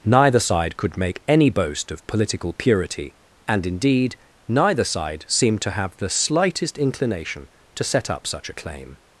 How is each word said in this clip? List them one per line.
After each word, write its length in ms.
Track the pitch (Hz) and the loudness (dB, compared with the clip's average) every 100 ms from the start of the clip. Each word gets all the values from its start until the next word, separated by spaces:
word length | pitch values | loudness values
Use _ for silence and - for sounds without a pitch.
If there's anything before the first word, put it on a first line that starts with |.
Neither 360 | 107 127 139 120 | 6 6 6 4
side 380 | - 87 82 - | 2 0 0 -2
could 200 | 98 92 | -4 -2
make 240 | 90 - - | -4 -2 2
any 220 | 156 143 | 4 6
boast 420 | 98 80 73 - | 4 -2 -4 -10
of 140 | 78 - | -12 -4
political 460 | 107 - 92 87 | -2 -2 -2 -6
purity, 640 | - 127 101 85 - 71 _ _ _ - | -2 2 2 0 -8 -10 _ _ _ -2
and 180 | 107 | 0
indeed 500 | 90 92 139 127 127 - _ _ - | 0 0 2 2 0 -4 _ _ -2
neither 360 | 123 190 147 | 2 2 2
side 420 | 95 92 78 78 - | -2 -2 -6 -8 -4
seemed 340 | - 120 107 | 2 2 2
to 100 | 107 | -2
have 260 | 98 95 - | -4 -6 -6
the 120 | 95 | -4
slightest 680 | - - 151 185 - 165 - | -2 0 2 0 -2 -6 -2
inclination 720 | 139 - 123 90 80 - 67 _ _ | -2 0 -4 -4 -6 -12 -14 _ _
to 80 | - | -6
set 260 | 135 135 - | -2 -2 -2
up 160 | 95 | -6
such 240 | - 78 - | -6 -10 -10
a 40 | |
claim. 440 | - 85 73 64 65 _ _ | -12 -12 -12 -16 -20 _ _